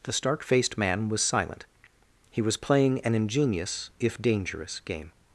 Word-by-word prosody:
The - - -6
stark - - 0
faced 125 -2 +2
man 105 +1 0
was 110 -1 0
silent. - - +1 0.7
He 115 - -2
was 110 -1 +1
playing 135 +2 +3
an 115 -1 0
ingenious, 110 - 0
if 115 -2 -1
dangerous, 105 -6 -2
game. 80 +2 -8
110 Hz, 155 wpm, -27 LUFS, 105-125 Hz, 0.7 s, playing